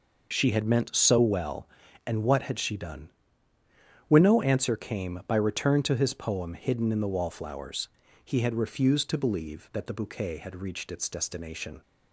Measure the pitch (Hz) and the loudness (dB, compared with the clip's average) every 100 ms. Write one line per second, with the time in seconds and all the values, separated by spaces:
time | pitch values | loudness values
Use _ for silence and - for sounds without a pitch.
0 | _ _ _ - 139 107 107 117 - - | _ _ _ 0 2 2 2 0 0 2
1 | - 120 117 95 76 69 - - - - | 4 6 4 2 -2 -8 -12 -20 -20 -12
2 | - 110 110 135 - 107 - 101 85 71 | -4 -2 2 2 0 -6 -4 -6 -8 -12
3 | 78 _ _ _ _ _ _ _ _ - | -14 _ _ _ _ _ _ _ _ -20
4 | _ 151 190 226 135 135 - 113 - 104 | _ 8 8 6 4 2 2 -2 -4 -4
5 | 92 90 - 110 107 - 143 143 139 127 | -4 -6 0 2 2 0 2 2 2 0
6 | 135 - - 95 85 87 - 120 113 107 | 0 -2 -4 -4 -4 -4 -4 0 0 0
7 | 101 92 85 - 78 71 71 - - _ | 0 -2 -4 -6 -10 -10 -10 -10 -10 _
8 | _ _ - 131 117 113 110 - 131 143 | _ _ -4 -2 0 -2 -4 2 2 2
9 | - 151 135 95 78 78 - 107 - - | 0 -2 0 -2 -6 -12 -8 -8 -6 -6
10 | 104 - 95 78 95 90 95 90 - 85 | -6 -4 -6 -6 -10 -8 -8 -8 -10 -8
11 | - 85 - 85 82 82 - - _ _ | -6 -6 -6 -8 -10 -10 -10 -12 _ _
12 | _ | _